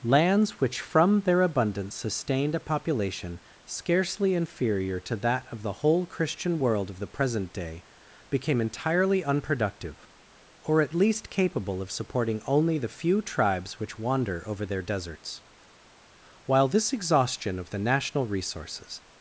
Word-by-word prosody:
Lands 175 - +4
which 130 -2 0
from 190 +6 +5
their 180 -2 +4
abundance 105 - 0
sustained 135 +7 -1
a - - -1
population 105 - -3 0.3
scarcely 190 +2 +1
inferior 105 - -1
to 90 +6 -4
that 120 +4 0
of 115 - -9
the 105 -2 -4
whole 160 - +2
Christian 165 +2 -2
world 110 -9 +1
of 95 - -11
the 100 +1 -7
present 115 -9 -2
day 85 -3 -9 0.5
became 135 -1 +1
entirely 175 - +1
unproductive 140 -7 -2 0.6
or 155 0 +4
at 155 +2 -2
least 210 +4 +2
capable 100 - -1
of 95 - -11
supporting 115 -1 -2
only 155 +3 +3
the 115 - -3
few 180 - +1
tribes 95 - -1
which 110 0 -8
wander 115 -7 -1
over 105 -1 -4
their 95 -1 -3
deserts. 90 -5 -7 1.1
While 135 0 +5
this 215 - +3
exhaustion 130 - +1
of 90 -1 -10
the 100 - -6
national 135 +4 +1
resources 95 -4 -6
130 Hz, 145 wpm, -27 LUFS, 100-165 Hz, 1.1 s, from